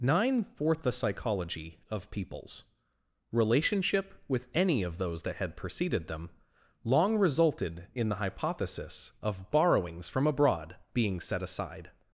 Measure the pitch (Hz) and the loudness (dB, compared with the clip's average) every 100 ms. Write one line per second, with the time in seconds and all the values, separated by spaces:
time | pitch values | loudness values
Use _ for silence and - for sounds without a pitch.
0 | 123 165 240 262 - - 151 156 127 - | 2 2 2 0 -2 -2 0 2 0 0
1 | 113 95 120 101 85 85 80 - _ 107 | 0 0 -2 0 -2 -6 -10 -16 _ -6
2 | - 104 92 71 - - - _ _ _ | -4 -6 -6 -8 -10 -12 -14 _ _ _
3 | _ _ _ 117 110 127 - 202 180 196 | _ _ _ 2 4 4 4 0 2 0
4 | 190 - - 127 - 156 190 131 90 82 | -2 -18 -2 -2 0 0 2 2 0 -2
5 | 92 85 - 85 92 - 90 - 180 104 | -2 -2 -4 -4 -6 -4 -8 -4 0 0
6 | 80 80 85 - _ _ _ _ 113 131 | -2 -8 -10 -14 _ _ _ _ 0 2
7 | 196 220 190 135 165 - 87 82 87 123 | 4 2 2 4 4 2 -6 -6 -10 -2
8 | 110 98 98 - 156 180 95 - 76 - | -2 0 -2 -2 -4 -2 -2 -2 -6 -8
9 | - _ 107 95 92 151 175 123 87 85 | -10 _ -4 -4 0 4 6 4 2 -8
10 | - 135 147 135 143 85 78 - - 120 | -4 0 0 4 2 2 -6 -16 -6 0
11 | 107 92 - 95 87 - 87 87 82 _ | 0 0 -2 -4 -2 -4 -6 -10 -16 _
12 | _ | _